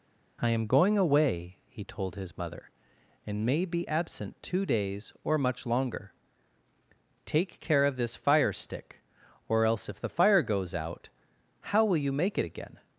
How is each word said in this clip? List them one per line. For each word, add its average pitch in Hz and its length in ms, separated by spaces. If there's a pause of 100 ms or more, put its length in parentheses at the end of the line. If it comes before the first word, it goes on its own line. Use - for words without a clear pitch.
(420)
'I 117 80
am 113 180
going 185 300
away,' 139 600 (100)
he - 160
told 95 320
his 95 220
mother, 85 320 (560)
'and 107 200
may 156 200
be 170 220
absent 156 520
two 190 260
days 101 460 (120)
or 151 120
much 131 300
longer. 117 480 (1120)
Take - 340
care 143 260
of 135 100
this 120 200
fire 143 360
stick, - 500 (460)
or 113 180
else 113 240
if 95 100
the 110 100
fire 190 340
goes 98 320
out, 82 340 (520)
how 220 220
will 196 140
you 139 140
make 151 260
it 110 80
again? - 360 (200)